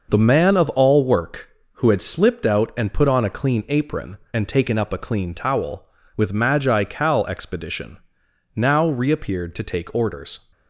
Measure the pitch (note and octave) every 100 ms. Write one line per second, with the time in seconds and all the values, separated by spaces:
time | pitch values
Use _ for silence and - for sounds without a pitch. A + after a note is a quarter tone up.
0 | - G#2+ A2 C#3+ F3+ G3 D3 - C3 C#3+
1 | B2+ G2+ E2 - - _ _ - A#2 G2+
2 | - - G#3+ A#3 A2+ G#2 A2+ - G#2 -
3 | C#3+ C3 G#2 - C3+ A#2 G#2+ D3 D3 E2
4 | B1 F#2+ _ - G2+ C#3 B2+ A2 G#2 F#2+
5 | - G#2+ F2+ E2+ C3 C3+ D#2 - _ _
6 | _ - G2+ G#2 A#2+ D3 C3+ A2 G2+ -
7 | D#3+ C3+ - F#2 - E2+ E2 - A1+ -
8 | _ _ _ _ _ - B2 D3 E3 B2+
9 | C3 D3 - F#2 F2 - G2+ F2+ E2 A#2+
10 | A2+ C#2 D2 - _ _